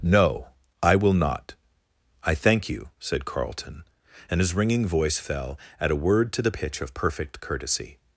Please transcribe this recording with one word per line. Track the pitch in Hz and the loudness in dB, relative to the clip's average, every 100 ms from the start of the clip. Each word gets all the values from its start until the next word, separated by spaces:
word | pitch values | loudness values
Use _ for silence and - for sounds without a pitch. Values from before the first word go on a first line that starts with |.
"No, | 85 101 85 57 - _ _ _ | 6 6 6 2 -10 _ _ _
I | 87 | 4
will | 98 101 | 6 4
not." | 95 73 - - - _ _ _ _ _ _ | 4 2 -2 -10 -20 _ _ _ _ _ _
"I | - | -2
thank | 80 110 110 95 | 2 4 2 0
you," | 57 50 _ | -8 -10 _
said | - 67 | -4 -4
Carlton; | - 69 58 - - 71 - _ _ - - | -4 -4 -6 -8 -12 -16 -20 _ _ -20 -4
and | 87 | 0
his | 90 | 2
ringing | 87 107 120 104 | 2 0 0 0
voice | 82 78 - | 2 0 -2
fell | - 71 65 71 - - | -6 -6 -6 -10 -16 -6
at | 78 | -2
a | 76 | 0
word | 82 104 117 | 2 2 2
to | - | -2
the | 113 | -4
pitch | - 71 - | -4 -8 -6
of | 69 | -10
perfect | - 90 - 78 - | -4 -4 -4 -10 -10
courtesy. | - 67 62 - - - _ | -8 -8 -4 -6 -6 -16 _